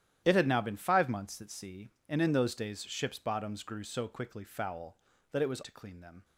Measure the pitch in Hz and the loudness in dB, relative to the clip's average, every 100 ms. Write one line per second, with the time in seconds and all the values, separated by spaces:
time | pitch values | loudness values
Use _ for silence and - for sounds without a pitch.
0 | _ _ 165 185 139 123 110 104 - 185 | _ _ 6 6 6 2 0 -4 4 4
1 | 143 101 98 - 104 - 98 92 107 _ | 4 0 -4 -12 -12 -12 -12 -12 -16 _
2 | - 147 165 143 120 - 104 104 - - | -4 2 4 6 4 0 -6 -6 -8 -4
3 | 135 - 117 107 107 104 - 110 101 - | -4 -2 -2 -2 -2 -6 -8 -8 -6 -4
4 | 113 - 123 104 98 - 101 85 82 - | -6 -6 -8 -8 -12 -6 -4 -4 -10 -14
5 | _ _ _ 143 143 127 - - 101 87 | _ _ _ 0 0 -2 -8 -14 -14 -14
6 | 85 87 _ | -16 -18 _